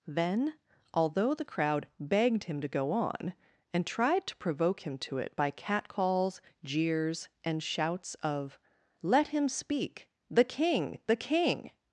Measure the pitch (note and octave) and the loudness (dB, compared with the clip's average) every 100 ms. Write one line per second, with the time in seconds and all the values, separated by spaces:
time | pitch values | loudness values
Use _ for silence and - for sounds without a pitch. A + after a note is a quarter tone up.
0 | - D3+ E3+ G#3 D4 - _ _ _ E3+ | -4 0 2 2 0 -4 _ _ _ 2
1 | D#3+ E3+ A#3 D4+ D4+ - D3+ D3 - _ | 2 2 0 0 -4 0 2 2 -2 _
2 | D3 G3+ A#3+ A3+ - D3 C#3 C#3+ C3+ G#3+ | 0 4 4 2 -2 -4 -2 0 0 0
3 | E3+ - - - _ _ _ F3 F3 - | 0 -2 -6 -8 _ _ _ -2 -2 0
4 | B3 F#4 - - F3+ D3 E3+ G3 D#3 C3+ | 2 2 -2 -6 -4 2 2 2 -6 -8
5 | - C3 - - C#3+ - - G3+ - - | -6 -4 -4 -2 -2 -2 -4 -4 -4 -2
6 | F#3 F#3 F#3+ - - _ - D3 E3 D#3+ | 2 2 0 -2 -20 _ -4 0 0 2
7 | D#3+ E3 - _ E3 D#3+ - - D#3+ F3+ | 0 -4 -10 _ -4 -2 -2 -2 -2 -2
8 | - - D#3 D3 C#3 - _ _ _ _ | -8 -4 -2 -2 -6 -12 _ _ _ _
9 | E3 B3+ D4+ D4+ C#4+ - - C#4+ E3+ - | 2 2 4 0 0 -2 -4 -2 -2 -6
10 | - _ _ F3+ B3 - E4 B3+ C#3+ - | -20 _ _ 2 2 2 2 2 0 -4
11 | - A3+ - D#4+ E4+ B2+ - _ _ | -2 -2 2 2 2 0 -6 _ _